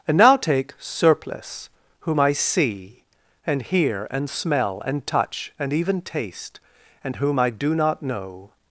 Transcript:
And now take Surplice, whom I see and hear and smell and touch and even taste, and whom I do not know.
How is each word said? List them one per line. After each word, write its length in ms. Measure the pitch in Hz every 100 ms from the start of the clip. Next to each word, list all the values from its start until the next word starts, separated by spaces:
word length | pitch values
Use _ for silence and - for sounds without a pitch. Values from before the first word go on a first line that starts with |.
| -
And 100 | 156
now 180 | 233
take 380 | 269 165 135 135 -
Surplice, 880 | - - 165 151 - - - - - _ _ _
whom 200 | - 151
I 140 | 143
see 640 | 143 - - 135 98 92 117 _ _ _ _
and 160 | - 143
hear 460 | 120 185 147 101 104
and 200 | 135 143
smell 520 | - 170 147 107 95
and 200 | - 143
touch 460 | - 147 - - - -
and 120 | 139
even 300 | 151 170 190
taste, 580 | 180 160 107 - - - _ _ _ _
and 140 | 135 104
whom 200 | 143 139
I 120 | 123
do 260 | 107 143
not 260 | 160 156 156
know. 500 | 139 110 95 92 101 _ _